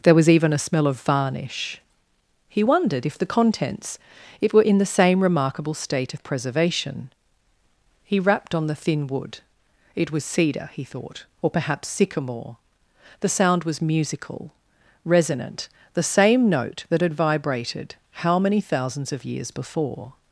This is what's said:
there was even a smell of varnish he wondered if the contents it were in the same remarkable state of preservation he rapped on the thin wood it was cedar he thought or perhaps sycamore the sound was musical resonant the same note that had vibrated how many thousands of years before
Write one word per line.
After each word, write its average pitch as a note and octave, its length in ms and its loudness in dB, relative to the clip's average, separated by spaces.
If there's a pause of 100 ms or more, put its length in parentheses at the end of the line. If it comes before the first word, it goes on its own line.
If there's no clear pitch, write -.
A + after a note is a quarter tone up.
there E3+ 120 8
was D#3+ 140 6
even E3 240 6
a D3 40 0
smell D3+ 300 0
of C3+ 120 0
varnish C#3 800 -4 (680)
he G#3 140 0
wondered A3+ 440 2
if D3+ 120 -4
the F#3 80 -2
contents - 720 0 (420)
it G#3+ 140 0
were G#3+ 80 8
in G3+ 160 4
the G3 80 4
same F#3 360 4
remarkable D3+ 520 0
state C3 400 -6
of C#3+ 100 -14
preservation C3+ 880 -2 (920)
he G3+ 160 0
rapped F#3+ 340 0
on D#3+ 120 0
the D3+ 100 -2
thin D3+ 320 -2
wood - 320 -8 (600)
it D#3+ 120 -2
was D3+ 120 -4
cedar - 480 -2
he C#3 120 -10
thought - 420 -14 (160)
or E3 80 2
perhaps - 380 -4
sycamore B2 680 -4 (640)
the G3+ 80 -2
sound F3+ 360 2
was D#3+ 180 -4
musical D#3 720 -4 (500)
resonant D#3 640 0 (260)
the F3 100 -2
same A3+ 440 4
note C#3+ 420 -2
that E3+ 120 2
had E3 140 0
vibrated D3 800 -2 (160)
how F3 260 0
many G3 220 2
thousands C3 520 -4
of C3 120 -8
years B2+ 260 -8
before B2+ 640 -6 (180)